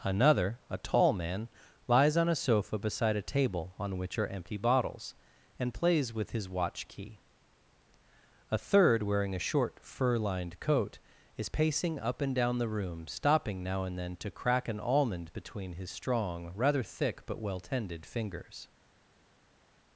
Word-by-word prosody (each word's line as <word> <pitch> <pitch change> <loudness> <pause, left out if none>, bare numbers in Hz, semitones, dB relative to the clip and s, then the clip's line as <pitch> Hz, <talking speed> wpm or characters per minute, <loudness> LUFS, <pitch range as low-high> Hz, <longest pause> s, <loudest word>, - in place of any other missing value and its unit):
Another, 110 +1 +4
a - - -4
tall - - +4
man, 95 +5 -4 0.4
lies 140 +6 +6
on 170 0 +5
a 170 - +3
sofa 110 -6 +1
beside 110 +1 0
a 105 - 0
table 95 -8 -1
on 100 -1 -4
which 90 +4 -5
are 110 -2 +1
empty 100 +1 -7
bottles, 120 +4 +1 0.5
and 125 -1 -2
plays 160 -9 +2
with 110 -1 -4
his 105 -5 -4
watch 90 -2 -3
key. 105 +1 -13 1.3
A - - +2
third, 175 - +5
wearing 100 -1 0
a 90 - -2
short, - - 0
fur 125 -2 0
lined 90 -5 -3
coat, - - +1 0.4
is - - -3
pacing 155 +1 +1
up 125 +4 -3
and 135 -2 +1
down 125 -1 +2
the 120 -1 0
room 90 -7 -5
stopping 105 - +1
now 95 +1 -2
and 90 -1 -5
then 90 0 -5
to 105 - -7
crack 125 0 0
an 105 -2 -3
almond 110 - +1
between 95 -4 -8
his 90 0 -8
strong, 90 -10 -3
rather 135 +5 +3
thick, 110 - -3
but - - -6
well 100 -4 -4
tended 90 -4 -5
fingers. 105 -7 -7
105 Hz, 160 wpm, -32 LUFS, 95-125 Hz, 1.3 s, lies